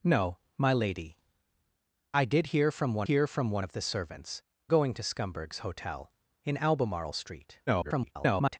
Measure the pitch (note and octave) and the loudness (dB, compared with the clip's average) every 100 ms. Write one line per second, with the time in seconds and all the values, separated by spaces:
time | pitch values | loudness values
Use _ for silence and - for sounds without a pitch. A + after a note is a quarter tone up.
0 | F3 C3+ F2+ F2 _ - C3+ B2+ G#2+ F2 | 4 4 2 -4 _ 0 2 4 2 -2
1 | D#2+ - _ _ _ _ _ _ _ _ | -8 -16 _ _ _ _ _ _ _ _
2 | _ C#3+ B2 D3 D#3+ D3 D3 - C#3 G#2+ | _ 0 4 2 2 2 2 0 -2 0
3 | G#2 C#3+ D3 - A#2 G2+ F#2+ - - G#2+ | 2 2 2 0 0 0 -2 -6 -4 -4
4 | E2+ D#2 - - _ _ - D#3+ C#3 A#2 | -6 -10 -12 -14 _ _ 2 2 2 -2
5 | G#2+ - G2+ E2 D#2+ - G2 - F#2 C#2+ | -6 -4 -4 -6 -8 -8 -8 -6 -8 -10
6 | - _ _ _ D3+ C#3+ D#3 D3+ A2+ F2 | -12 _ _ _ -6 -2 0 2 0 0
7 | D#2+ - - D#2 - - - G2 D#2+ C#3+ | -4 -6 -10 -14 -16 -8 0 0 2 -2
8 | A#2 - A#2+ F#2+ C#3 | -2 0 2 2 2